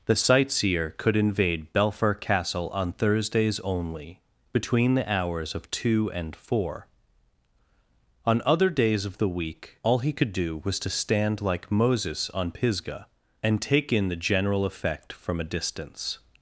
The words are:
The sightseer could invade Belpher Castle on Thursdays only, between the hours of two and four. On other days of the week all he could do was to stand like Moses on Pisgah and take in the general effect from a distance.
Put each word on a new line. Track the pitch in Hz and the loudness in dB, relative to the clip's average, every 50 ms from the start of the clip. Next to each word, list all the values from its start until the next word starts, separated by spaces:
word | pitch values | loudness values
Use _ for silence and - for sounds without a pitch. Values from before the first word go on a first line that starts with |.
| _ | _
The | - 110 | 2 2
sightseer | - - - 127 135 135 139 - - - 95 87 82 80 80 - | 2 4 4 6 4 4 2 -2 0 0 2 2 0 0 -4 -6
could | - - 117 107 | 0 0 2 4
invade | 107 104 107 98 107 98 87 85 80 78 - - | 4 2 2 2 2 2 2 0 -2 -6 -2 2
Belpher | 101 104 107 98 - 113 107 101 | 2 2 2 0 0 0 0 0
Castle | - - - 104 92 85 - - 90 85 - | -2 0 0 0 0 0 -2 -4 -4 -4 -4
on | - 98 92 90 90 | -4 -2 -4 -4 -2
Thursdays | - 113 107 107 110 107 - - 113 110 107 104 - | 0 2 2 2 2 0 0 0 2 2 2 0 -2
only, | - 98 92 87 85 82 82 78 73 85 92 _ _ _ _ _ _ _ | -2 -2 -2 -2 -2 -4 -6 -8 -10 -12 -16 _ _ _ _ _ _ _
between | - 117 - - 123 117 120 127 127 | -4 -2 0 2 0 2 4 4 2
the | 131 - - | 2 0 0
hours | 104 95 90 87 85 82 80 76 - | 0 0 0 0 -2 -4 -4 -6 -6
of | 82 - _ | -8 -8 _
two | - - - 120 113 110 107 101 | -10 -2 0 2 2 2 2 0
and | - 87 82 80 - | -2 -4 -6 -6 -10
four. | - - - 127 110 92 78 - - - _ _ _ _ _ _ _ _ _ _ _ _ _ _ _ _ _ _ _ _ _ _ _ _ _ _ _ _ | -12 -6 -2 -2 0 0 -2 -6 -8 -12 _ _ _ _ _ _ _ _ _ _ _ _ _ _ _ _ _ _ _ _ _ _ _ _ _ _ _ _
On | 117 113 117 - | 2 2 2 4
other | 135 156 165 190 185 | 2 2 4 2 2
days | 156 139 117 110 107 101 95 | 2 2 2 2 2 0 -2
of | 101 92 | -6 -2
the | - 110 95 | 0 0 0
week | 87 90 82 80 78 _ - - - _ - | 0 -2 -4 -4 -6 _ -18 -20 -20 _ 2
all | 113 123 123 | 2 2 2
he | 113 151 143 | 2 -2 0
could | - 143 113 92 | 0 -2 0 0
do | 95 87 82 80 78 - | -2 -2 -2 -2 -2 -4
was | 98 95 - | -4 -4 -2
to | - 98 | -4 -6
stand | - - - - 110 104 107 107 107 101 | -6 -6 -2 0 0 2 2 0 0 0
like | 101 95 90 87 - - | 0 -2 -2 -2 -2 -2
Moses | 107 104 113 127 127 110 - 82 76 - - - | 2 2 4 4 2 0 -2 -6 -6 -6 -8 -6
on | - 95 90 87 | -4 -4 -4 -4
Pisgah | - - - 120 101 90 - - 71 - - _ _ _ _ _ _ _ - | -2 -2 -2 0 0 -2 -6 -8 -10 -10 -14 _ _ _ _ _ _ _ 0
and | 110 110 104 | 0 0 0
take | - - 139 151 143 - 123 | 2 2 0 0 2 2 0
in | 107 98 | 0 0
the | 92 87 | 0 -4
general | 85 - - 101 95 98 101 101 98 98 | -4 -2 0 0 0 2 0 0 0 0
effect | 95 - - - 87 78 - _ _ - | -2 -4 -4 -4 -4 -4 -4 _ _ -18
from | - - - 90 85 | -8 -6 -4 -4 -4
a | 82 | -4
distance. | 80 - 82 - - - - 76 - - - - - - - _ _ _ _ | -4 -4 -4 -4 -6 -8 -10 -12 -12 -12 -12 -10 -10 -10 -10 _ _ _ _